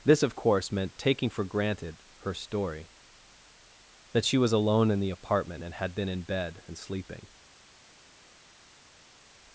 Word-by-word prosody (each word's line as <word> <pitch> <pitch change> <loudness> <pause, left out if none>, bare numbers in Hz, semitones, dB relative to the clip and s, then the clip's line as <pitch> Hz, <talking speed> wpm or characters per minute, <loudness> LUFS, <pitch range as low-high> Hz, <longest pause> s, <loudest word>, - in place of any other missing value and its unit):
This, 150 +1 +7
of 130 -5 +2
course, 95 -5 +2
meant 95 -2 -3
taking 135 -2 +2
for 105 - -3
granted 95 -4 -3 0.2
her - - -4
story 90 -7 -5 1.2
that 115 - +3
she 135 - +5
was 125 -3 +5
alone 110 0 +5
in 100 - +1
the 100 -1 0
apartment 85 -2 -2
and 85 0 -10
had 95 -2 -4
been 100 -2 -2
in 90 -1 -5
bed 90 -2 -5
and 85 - -13
sleeping. 95 +1 -9
100 Hz, 145 wpm, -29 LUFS, 90-110 Hz, 1.2 s, This